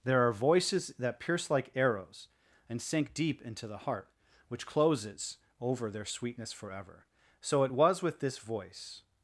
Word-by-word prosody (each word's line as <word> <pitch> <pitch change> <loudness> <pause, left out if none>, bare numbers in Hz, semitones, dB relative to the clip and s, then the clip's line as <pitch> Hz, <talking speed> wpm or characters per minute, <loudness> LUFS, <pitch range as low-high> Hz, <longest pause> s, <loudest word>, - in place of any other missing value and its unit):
"There 130 -1 +6
are 120 - +3
voices 175 - +4
that 120 -1 -2
pierce 170 +7 -1
like 130 -4 +1
arrows 120 -8 +1 0.4
and 120 0 -6
sink 150 +4 -1
deep 155 -1 -1
into 115 -1 -10
the 105 -1 -11
heart, - - -5 0.4
which 120 0 -8
closes 150 -10 +1 0.2
over 120 -3 -2
their 105 0 -8
sweetness 120 0 -6
forever. 100 -2 -13 0.3
So 140 -2 +3
it 135 - +1
was 165 +8 +5
with 160 -3 -1
this 135 -2 -2
voice. 110 -3 -9
125 Hz, 160 wpm, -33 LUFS, 115-150 Hz, 0.4 s, There